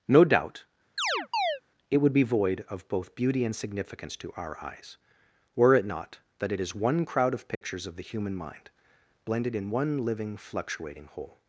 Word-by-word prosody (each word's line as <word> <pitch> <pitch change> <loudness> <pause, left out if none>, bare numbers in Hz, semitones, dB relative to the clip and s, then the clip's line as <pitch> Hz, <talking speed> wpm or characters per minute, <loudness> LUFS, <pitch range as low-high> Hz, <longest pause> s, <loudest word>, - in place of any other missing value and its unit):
No - - +11
doubt, - - +2 1.3
it 145 - +6
would 145 -1 +5
be 140 -1 +7
void 100 -6 +1
of 95 -1 -10
both 90 0 -4
beauty 125 0 +1
and 110 -1 -2
significance 100 -2 -7
to - - -11
our - - -8
eyes, - - -12 0.6
were 125 +2 +9
it 115 -6 +5
not 95 -5 -8 0.2
that 100 0 -2
it 95 - -2
is 90 -1 -3
one 125 +11 +2
crowd 130 -3 +2
of 120 - -9
pictures 95 +1 -6
of 85 - -11
the 90 - -11
human 105 -3 -4
mind, 80 -6 -11 0.5
blended 115 +2 -2
in 100 -1 -4
one 135 +3 0
living 110 -2 -3
fluctuating 75 -6 -8
whole. 75 - -13
105 Hz, 180 wpm, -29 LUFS, 95-125 Hz, 1.3 s, No